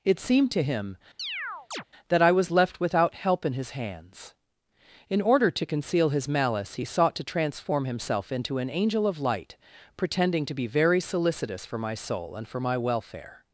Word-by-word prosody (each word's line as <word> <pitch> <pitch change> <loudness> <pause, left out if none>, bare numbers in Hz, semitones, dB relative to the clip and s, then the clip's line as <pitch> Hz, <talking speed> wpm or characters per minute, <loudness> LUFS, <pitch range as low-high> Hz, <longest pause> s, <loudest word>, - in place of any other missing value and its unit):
It 190 -3 +3
seemed 265 +1 +4
to 175 -6 +1
him, 105 -10 -4 1.1
that 170 -1 +4
I 170 +1 +9
was 185 -1 +3
left 180 +1 +3
without 170 -1 +3
help 185 -2 0
in 155 - 0
his 130 -2 -6
hands. 95 -8 -10 0.8
In 195 +1 +2
order 230 0 +5
to 165 - -3
conceal 155 +2 +1
his 145 -1 -1
malice, 125 -9 0
he - - -4
sought 170 -2 +2
to - - -5
transform 150 -3 -2
himself 115 -4 -4
into 130 +1 -3
an 130 0 -3
angel 210 +7 +1
of 190 -7 -1
light, 120 -9 -3 0.4
pretending 180 -4 0
to 150 - -6
be 130 -3 -3
very 165 +9 +4
solicitous 170 - -2
for 115 - -7
my 110 0 -4
soul 105 - -6
and 110 0 -9
for 125 - -7
my 125 0 -1
welfare. 120 -4 -5
150 Hz, 180 wpm, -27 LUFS, 125-180 Hz, 1.1 s, I